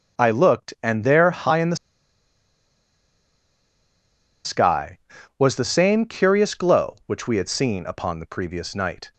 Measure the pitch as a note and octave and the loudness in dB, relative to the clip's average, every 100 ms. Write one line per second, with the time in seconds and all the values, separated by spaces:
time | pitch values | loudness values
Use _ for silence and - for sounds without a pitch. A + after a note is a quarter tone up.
0 | _ - A#2+ A2 F3 A#2+ - - A2+ A2 | _ 0 2 4 4 2 -4 -6 -4 0
1 | A#2 D3+ F3 E3+ B2+ D#3+ E3 E3+ _ _ | 4 4 4 2 -2 0 0 -4 _ _
2 | _ _ _ _ _ _ _ _ _ _ | _ _ _ _ _ _ _ _ _ _
3 | _ _ _ _ _ _ _ _ _ _ | _ _ _ _ _ _ _ _ _ _
4 | _ _ _ _ - - F#2+ D#2 C#2+ F2 | _ _ _ _ -10 0 0 0 -6 -18
5 | _ - - _ C3+ - A#2+ - F#3 G#3+ | _ -20 -20 _ 0 0 -2 2 2 0
6 | A3+ - F#3 G3+ G3+ - F3+ C3 D2 - | -2 0 2 2 0 -2 2 2 2 -10
7 | - G#2 - G#2 F2+ - C3+ F#2+ D#2 - | -10 -8 -2 -2 -2 -2 -2 -2 -8 -8
8 | F#2 E2 E2 - F2+ F2 D#2+ G2+ F#2 - | -6 -8 -10 -8 -6 -8 -8 -6 -6 -6
9 | - | -18